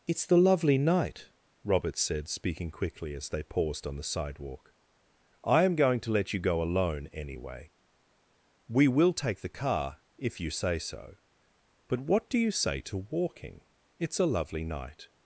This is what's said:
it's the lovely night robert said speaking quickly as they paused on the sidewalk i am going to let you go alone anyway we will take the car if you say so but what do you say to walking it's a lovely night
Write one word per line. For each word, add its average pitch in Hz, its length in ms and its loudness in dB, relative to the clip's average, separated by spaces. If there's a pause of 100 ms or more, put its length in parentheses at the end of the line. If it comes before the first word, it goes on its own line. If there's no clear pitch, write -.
it's - 180 -4
the 180 120 6
lovely 175 400 6
night 147 540 0 (320)
robert 92 320 2
said 76 320 -2
speaking 85 440 -4
quickly 80 420 -4
as 67 160 -10
they 76 140 -4
paused 78 420 -2
on 71 120 -6
the 71 60 -8
sidewalk 71 720 -8 (680)
i 143 200 4
am 185 120 2
going 131 260 4
to 117 100 -4
let 104 220 2
you 101 60 -2
go 87 220 2
alone 82 460 0
anyway 65 640 -12 (960)
we 135 200 6
will 156 260 4
take 117 280 -4
the - 80 -6
car 85 520 -4 (160)
if 127 220 -6
you 80 100 -4
say 85 300 -2
so - 360 -12 (720)
but 123 120 0
what 170 300 0
do 254 80 0
you 226 140 2
say 71 300 -2
to - 160 -8
walking - 680 -6 (340)
it's - 200 -4
a 185 60 4
lovely 82 380 -2
night 71 460 -8 (160)